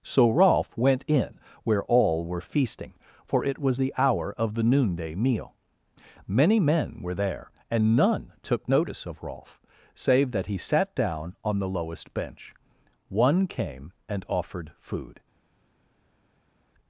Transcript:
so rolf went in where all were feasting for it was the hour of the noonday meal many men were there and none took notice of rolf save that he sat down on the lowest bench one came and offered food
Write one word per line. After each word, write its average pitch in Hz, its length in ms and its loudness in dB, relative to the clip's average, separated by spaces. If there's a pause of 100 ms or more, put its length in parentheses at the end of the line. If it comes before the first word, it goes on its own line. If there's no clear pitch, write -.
so 120 260 4
rolf 120 480 2
went 131 300 2
in 127 320 0 (240)
where 104 200 2
all 92 420 2
were 87 160 -4
feasting - 520 -4 (320)
for - 200 0
it 139 140 -2
was 131 200 0
the 131 200 -2
hour 101 400 0
of 110 180 -2
the 113 80 0
noonday 95 520 2
meal 110 400 -2 (720)
many 160 320 2
men 139 440 0
were 90 120 -6
there 90 360 -4 (180)
and 110 280 2
none 156 360 0 (100)
took - 260 -2
notice 135 360 0
of 82 180 -10
rolf - 360 -12 (360)
save 131 360 2
that 98 160 -2
he 98 100 -4
sat 151 380 -2
down 85 480 -2
on 104 160 0
the 98 100 -2
lowest 82 440 -6
bench 76 400 -8 (560)
one 143 380 2
came 73 440 -8 (160)
and 101 220 -6
offered 87 500 -6
food 69 420 -10 (1700)